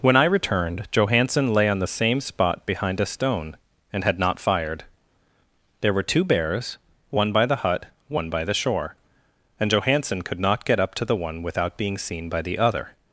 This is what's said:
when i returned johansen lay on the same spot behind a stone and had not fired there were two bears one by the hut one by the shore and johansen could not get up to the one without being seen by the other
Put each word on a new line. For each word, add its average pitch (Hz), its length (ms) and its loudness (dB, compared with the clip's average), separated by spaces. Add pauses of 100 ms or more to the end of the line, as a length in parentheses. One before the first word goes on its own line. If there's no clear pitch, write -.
when 127 140 6
i 139 100 8
returned 104 640 0
johansen 120 600 2
lay 104 160 4
on 101 80 2
the 92 100 0
same 120 340 0
spot - 440 -2
behind 95 340 -2
a 101 60 2
stone 92 500 -4 (380)
and 95 120 -4
had 92 140 2
not 92 200 0
fired 82 460 -2 (960)
there 104 120 2
were 95 120 0
two 165 200 2
bears 92 540 -2 (320)
one 104 220 2
by 110 140 4
the 135 100 0
hut 90 300 -2 (220)
one 82 220 -4
by 82 140 -2
the 101 100 -2
shore 87 420 -4 (640)
and 104 100 0
johansen 107 520 0
could - 180 -6
not 98 240 0
get 110 160 2
up 95 140 -2
to 120 100 -4
the 113 120 0
one 85 260 -6
without 87 340 -4
being 98 220 -4
seen 82 300 -8
by 82 140 -4
the 87 160 -6
other 104 360 -2 (180)